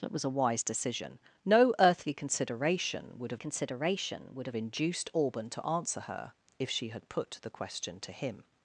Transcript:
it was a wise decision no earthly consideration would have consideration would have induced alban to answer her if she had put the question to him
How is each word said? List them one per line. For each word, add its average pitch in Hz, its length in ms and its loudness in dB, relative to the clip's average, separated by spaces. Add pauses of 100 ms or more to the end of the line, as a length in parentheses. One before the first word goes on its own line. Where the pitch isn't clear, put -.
it - 100 -6
was 156 120 -2
a 135 60 0
wise 127 340 2
decision 113 560 -4 (240)
no 233 360 8
earthly 180 340 6
consideration 139 1040 -2
would 120 140 -6
have 120 100 -6
consideration 147 960 -4
would 127 140 -8
have 120 100 -6
induced 131 580 -2
alban 123 380 0
to - 140 -8
answer 160 360 -2
her - 320 -8 (240)
if 131 120 -2
she 113 200 -4
had 107 200 -12
put - 320 -4
the 113 80 -8
question - 500 -8
to - 120 -12
him 107 320 -6 (200)